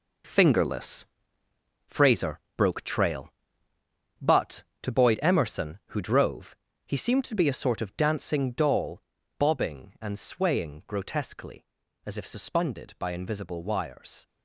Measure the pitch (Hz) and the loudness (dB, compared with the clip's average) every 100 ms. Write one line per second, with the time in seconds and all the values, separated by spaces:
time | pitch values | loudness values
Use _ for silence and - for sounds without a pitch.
0 | _ _ - - 175 101 78 65 - - | _ _ -2 4 6 6 2 -2 -4 -6
1 | - _ _ _ _ _ _ _ _ - | -10 _ _ _ _ _ _ _ _ 2
2 | 143 113 80 76 _ - 98 - - - | 4 4 0 -6 _ 0 0 0 -6 0
3 | 92 73 - _ _ _ _ _ _ _ | 0 0 -10 _ _ _ _ _ _ _
4 | _ _ 139 151 - - _ _ - 120 | _ _ 2 2 2 -10 _ _ -2 4
5 | 123 110 160 185 120 - 78 90 _ 107 | 4 4 2 2 2 -2 -6 -8 _ -6
6 | 95 127 104 60 - - _ _ _ 135 | 2 2 2 -2 -14 -20 _ _ _ -2
7 | - 262 - 208 156 127 135 113 104 - | 2 0 0 0 0 2 0 0 -4 0
8 | 147 156 - 147 131 117 151 113 76 85 | 0 0 0 0 0 0 2 2 -2 -10
9 | _ _ _ _ 143 156 95 69 - _ | _ _ _ _ 0 2 -2 -4 -16 _
10 | 110 101 - - 180 123 80 76 - 104 | -6 -4 -6 0 0 0 -2 -10 -6 -6
11 | - 156 139 - - - _ _ _ _ | -4 -4 -4 -8 -12 -14 _ _ _ _
12 | - 104 - 101 - 165 170 101 57 - | -8 -6 -6 -6 -2 -2 -2 -6 -12 -6
13 | 90 87 92 101 92 85 90 101 78 - | -6 -4 -4 -6 -6 -6 -4 -4 -4 -10
14 | - - - _ | -12 -12 -12 _